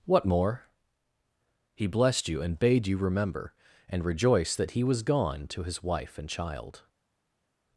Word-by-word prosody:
What 185 Hz, -1 st, +4 dB
more?" 95 Hz, +7 st, +1 dB, 1.1 s
"He 105 Hz, -, -2 dB
blessed 125 Hz, +6 st, +3 dB
you 80 Hz, -2 st, -3 dB
and 85 Hz, -1 st, -4 dB
bade 120 Hz, -1 st, +4 dB
you 95 Hz, 0 st, +1 dB
remember 95 Hz, -2 st, -2 dB, 0.4 s
and 90 Hz, -3 st, -3 dB
rejoice 85 Hz, +1 st, +3 dB
that -, -, -2 dB
he 120 Hz, -, 0 dB
was 125 Hz, -3 st, +1 dB
gone 75 Hz, -, 0 dB
to 90 Hz, -, -7 dB
his 90 Hz, -1 st, -6 dB
wife 85 Hz, -7 st, -4 dB
and 75 Hz, +2 st, -10 dB
child." 85 Hz, -3 st, -8 dB
95 Hz, 155 wpm, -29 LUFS, 85-120 Hz, 1.1 s, What